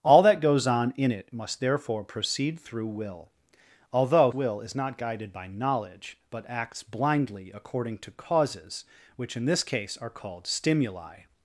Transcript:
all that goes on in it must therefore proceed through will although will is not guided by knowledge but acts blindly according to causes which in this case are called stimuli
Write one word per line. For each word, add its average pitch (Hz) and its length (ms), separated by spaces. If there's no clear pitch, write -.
all 151 200
that 202 180
goes 143 240
on 120 320
in 135 140
it 98 200
must 113 280
therefore 127 440
proceed 139 560
through 113 280
will 104 420
although 131 400
will 123 260
is 113 160
not 135 220
guided 113 340
by 107 160
knowledge 104 720
but 117 200
acts 117 340
blindly 113 720
according 113 460
to - 120
causes 139 720
which 120 200
in 117 80
this 165 180
case 104 340
are 117 120
called 92 380
stimuli 95 760